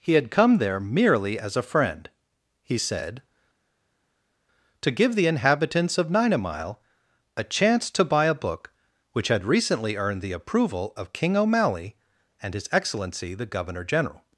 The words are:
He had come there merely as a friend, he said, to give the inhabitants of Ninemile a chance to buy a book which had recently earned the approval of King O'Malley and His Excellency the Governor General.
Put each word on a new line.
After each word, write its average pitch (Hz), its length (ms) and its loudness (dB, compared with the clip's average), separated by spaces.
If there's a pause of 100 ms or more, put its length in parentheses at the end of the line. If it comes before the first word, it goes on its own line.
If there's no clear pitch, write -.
He 170 100 2
had 139 180 4
come 233 260 6
there 98 220 2
merely 110 600 2
as 107 160 -8
a 127 60 2
friend, 92 480 0 (540)
he 117 160 -2
said, 104 440 -6 (1600)
to 147 100 0
give 233 240 2
the 196 120 2
inhabitants 156 720 2
of 170 100 0
Ninemile 107 720 -2 (560)
a 110 80 -4
chance 233 480 2
to 196 120 2
buy 151 220 2
a 160 80 2
book - 380 -6 (400)
which - 160 -4
had 104 160 2
recently 113 540 0
earned 101 240 -4
the 98 100 -6
approval 104 640 -2
of - 180 -10
King 180 240 -2
O'Malley 202 600 0 (440)
and 95 140 -8
His 101 180 -8
Excellency 95 640 -4
the 113 120 -8
Governor 90 360 -6
General. 143 420 -4 (140)